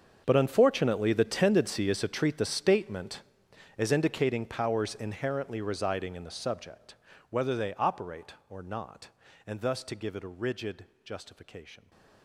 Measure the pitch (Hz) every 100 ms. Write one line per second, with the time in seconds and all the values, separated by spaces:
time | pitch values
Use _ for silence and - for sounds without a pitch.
0 | _ - - 131 131 - 262 - 135 101
1 | 107 110 110 - 190 202 113 - 98 98
2 | 110 - 156 147 107 - - 208 - 98
3 | 90 - - _ _ - - - 110 147
4 | 156 - 135 120 113 - 117 113 107 -
5 | 107 101 139 139 131 113 104 95 101 95
6 | 92 90 85 - 127 98 87 - - -
7 | _ - _ 117 131 123 101 95 127 -
8 | 90 82 - - _ 95 90 107 69 -
9 | - _ - - - 107 120 127 - 104
10 | 107 95 92 90 123 123 107 92 92 _
11 | - 104 - - - 95 78 - _ _
12 | _ _